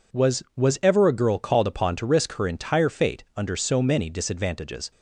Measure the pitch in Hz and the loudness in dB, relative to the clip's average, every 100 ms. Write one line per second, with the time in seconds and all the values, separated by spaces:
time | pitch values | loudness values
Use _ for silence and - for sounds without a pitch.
0 | _ 123 131 123 - - 131 139 190 196 | _ 0 2 0 -8 0 0 4 2 6
1 | 190 117 120 98 - 123 98 - 92 87 | 4 4 0 0 2 2 2 0 -2 -2
2 | 117 156 - - 95 85 - 156 156 - | 0 0 0 -4 -4 -4 -2 0 0 0
3 | 143 - - - 101 90 - 131 127 147 | -2 -2 -12 -8 -6 -4 -2 0 0 0
4 | 82 85 - 90 95 82 76 60 - _ | -2 -6 -6 -4 -4 -4 -10 -10 -12 _